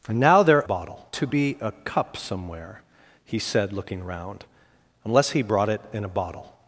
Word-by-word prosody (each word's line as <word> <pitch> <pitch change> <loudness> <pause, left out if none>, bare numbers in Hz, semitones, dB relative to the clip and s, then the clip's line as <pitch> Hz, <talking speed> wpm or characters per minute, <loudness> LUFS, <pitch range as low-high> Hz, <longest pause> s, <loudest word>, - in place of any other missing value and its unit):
"And 110 +1 -2
now 180 +9 +8
there 150 -5 +5
bottle - - -7
to - - -2
be 145 -1 0
a 110 -1 -4
cup - - -4
somewhere," 85 -4 -10 0.4
he 110 - -4
said, 100 -1 -1
looking 95 -1 -8
round, 90 +2 -11 0.6
"unless 140 +6 +4
he 145 -2 +1
brought 105 -1 +1
it 105 -1 -2
in 105 -2 -6
a - - -7
bottle." 90 - -7
105 Hz, 180 wpm, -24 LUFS, 95-140 Hz, 0.6 s, now